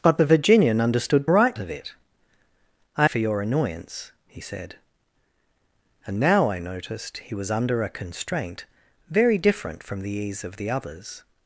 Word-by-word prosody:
But 165 -2 +5
the 160 - +4
Virginian 160 - +6
understood 120 +5 +1
right 230 +7 +5
of - - -8
it. - - -10 1.0
"I 150 - +5
for 150 -5 +3
your 110 -2 -1
annoyance," 110 - -4
he - - -19
said. - - -11 1.3
And 100 - -6
now 180 - +4
I 95 - -5
noticed 90 +1 -9
he - - -11
was 100 0 -6
under 115 +2 -1
a 105 - -4
constraint 85 -1 -7 0.5
very 225 +5 +4
different 205 +2 -1
from 100 - -9
the 100 +1 -8
ease 100 0 -7
of 90 +2 -11
the 105 +1 -6
others. 135 +2 -8
115 Hz, 155 wpm, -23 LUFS, 100-160 Hz, 1.3 s, Virginian